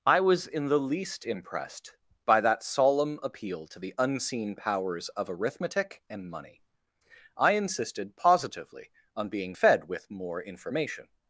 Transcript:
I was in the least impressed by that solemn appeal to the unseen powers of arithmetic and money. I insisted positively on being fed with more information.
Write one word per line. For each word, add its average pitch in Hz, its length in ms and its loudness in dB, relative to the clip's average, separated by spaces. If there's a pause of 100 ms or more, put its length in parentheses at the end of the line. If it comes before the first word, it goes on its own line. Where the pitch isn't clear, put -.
I 151 140 8
was 190 280 4
in 143 200 -2
the 143 120 4
least 143 480 -4
impressed - 680 -8 (300)
by 110 160 6
that 110 220 2
solemn 143 580 2
appeal 90 460 -8
to - 120 -18
the 92 200 -8
unseen 127 580 -2
powers 95 540 -4
of 101 180 -6
arithmetic 131 800 -4
and 98 220 -12
money. 76 320 -14 (720)
I 156 160 4
insisted 127 640 -4
positively 131 760 0 (220)
on 107 140 -4
being 92 260 -4
fed 110 380 4
with 87 220 -8
more 90 320 -6
information. 123 640 -6 (220)